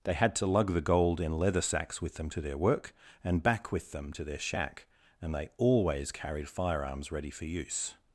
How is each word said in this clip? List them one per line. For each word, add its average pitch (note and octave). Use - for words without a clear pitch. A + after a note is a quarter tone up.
They F#2
had A2
to -
lug F#2+
the E2+
gold F2
in D#2+
leather F2+
sacks -
with D#2+
them D#2+
to D#2+
their C#2+
work, G2
and F2+
back A#2
with -
them D2
to -
their D2
shack, -
and D#2+
they D2+
always F#2
carried D2+
firearms C#2+
ready D2
for -
use. -